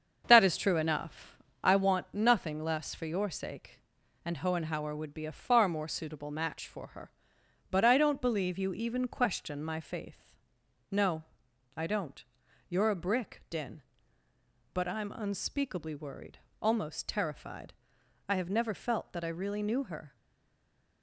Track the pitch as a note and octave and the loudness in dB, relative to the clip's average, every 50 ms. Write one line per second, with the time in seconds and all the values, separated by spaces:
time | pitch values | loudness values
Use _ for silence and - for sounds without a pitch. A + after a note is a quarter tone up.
0 | _ _ _ _ - - A#3+ A3+ F#3+ F#3 - - - G3+ F3+ D#3+ D#3 E3 D#3 - | _ _ _ _ 6 10 10 10 10 8 2 2 2 2 2 4 2 2 0 0
1 | - D3+ - - - - - _ - _ _ _ - - F#3+ G3 F#3+ G3 F#3 F#3 | -2 -6 -12 -16 -20 -20 -20 _ -20 _ _ _ 4 4 6 6 6 4 2 2
2 | - - - G3+ G#3+ A#3+ A#3+ - - D#3+ D3+ D3+ D#3 D#3+ D#3+ D3+ - - - - | -2 -4 -2 2 4 4 4 4 2 -4 -4 -2 -2 -2 -2 -2 -4 -8 -8 -6
3 | E3 D#3+ D#3+ F#3+ G#3 F#3+ - - - - C#3+ - - - - _ _ _ _ _ | -4 -2 0 -2 -2 -2 -4 -6 -8 -8 -8 -10 -14 -20 -20 _ _ _ _ _
4 | _ _ _ _ _ E3+ E3+ C#3 D3+ F#3 F3+ E3+ D#3+ D#3 D#3+ D3+ D3+ D3+ D3+ D3+ | _ _ _ _ _ -6 -4 -2 0 0 0 0 0 -2 -2 -2 -2 -4 -4 -4
5 | D#3 D3 D3 D#3 D#3 D3+ D3+ - - - B3 A#3+ G#3+ F3+ E3 D#3 D3+ D3 - - | -6 -6 -6 -6 -6 -6 -8 -10 0 4 6 6 6 4 2 -2 -4 -4 -6 -6
6 | D#3+ D3+ D#3 D3 D3+ D3 D3 D#3 D#3+ D#3+ - - - - - C3+ B2+ C3 - - | -6 -6 -6 -6 -6 -6 -2 -2 -2 -2 -4 -6 -14 -12 -10 -12 -12 -10 -12 -14
7 | - - _ _ _ _ _ _ _ _ _ _ _ _ - F#3+ G#3+ A#3 B3 C#4+ | -14 -14 _ _ _ _ _ _ _ _ _ _ _ _ 0 4 6 6 6 6
8 | D4+ D4 C#4+ - - B3 A3+ G3+ F#3 F3+ F3+ F#3 F#3+ F#3+ F3+ - A3+ A#3 A3+ B3+ | 4 2 2 2 0 0 0 2 0 -2 -2 -2 -2 -4 -2 -4 -4 -4 -2 -2
9 | B3+ B3 - - B3 G#3 - - _ - D3 C#3+ D3+ D#3+ D#3+ D#3+ - - - E3 | -4 -4 0 0 0 0 0 -6 _ -8 -6 -6 -4 -4 -6 -6 -6 -6 -8 -8
10 | - - - _ _ _ _ _ _ _ _ _ _ _ _ _ _ _ G3 G3+ | -8 -10 -16 _ _ _ _ _ _ _ _ _ _ _ _ _ _ _ 0 2
11 | G3+ F#3+ E3 D#3+ D#3+ _ _ _ _ _ _ _ _ _ _ D#3 E3 E3+ G3+ G#3 | 2 2 0 -2 -6 _ _ _ _ _ _ _ _ _ _ -6 -2 -2 -2 -2
12 | F3+ C3 - - - _ _ _ _ _ _ _ _ _ E3+ F3+ G#3+ A3 G3+ F3 | -2 -6 -10 -16 -20 _ _ _ _ _ _ _ _ _ 0 2 2 2 2 0
13 | D3+ F3 G#3+ B3+ G#3+ - - - - _ - D#3+ D3 F#2 A#2 D3+ _ _ _ _ | 0 0 0 0 0 -4 -14 -20 -12 _ -4 -4 -4 -4 -10 -14 _ _ _ _
14 | _ _ _ _ _ _ _ _ _ _ _ _ _ _ _ F#3 F3+ - G3+ A3 | _ _ _ _ _ _ _ _ _ _ _ _ _ _ _ -4 -2 -2 -4 -4
15 | G#3+ G3+ - - G#3+ G3+ G3+ - - - - C#4+ C#4 - - F3 D3+ D#3+ D3+ D3 | -6 -6 -6 -4 -4 -4 -4 -4 -6 -6 -2 -4 -4 -2 -4 -6 -6 -6 -8 -6
16 | D3+ C#3 C3 - D3 - D3+ - _ _ _ _ - A3 A#3 A3+ E3 D3 - - | -8 -10 -10 -10 -12 -14 -16 -20 _ _ _ _ 0 2 2 2 -2 -4 -6 -8
17 | - - - A3 F3+ D#3 C#3 - - A2+ G#2 E2+ - - - _ _ _ _ _ | -10 -4 -2 -2 -2 -2 -4 -8 -10 -10 -10 -10 -12 -14 -18 _ _ _ _ _
18 | _ _ _ _ _ - G3 F#3+ F3 E3+ G3 A3+ A#3 A3+ F#3+ - - - A#3 F#3 | _ _ _ _ _ -2 -2 -2 0 0 0 0 0 0 -4 -4 -2 -2 -2 -2
19 | - _ - F3 E3 E3 E3 E3+ F#3+ G3+ G3+ G#3 G#3 G3+ A3+ C4+ C4 G3 E3+ - | -2 _ -8 -6 -4 -4 -4 -4 -4 -4 -2 -2 -2 0 0 -2 -2 -4 -8 -10
20 | - C#3+ _ _ _ _ _ _ _ _ _ _ _ _ _ _ _ _ _ _ | -10 -14 _ _ _ _ _ _ _ _ _ _ _ _ _ _ _ _ _ _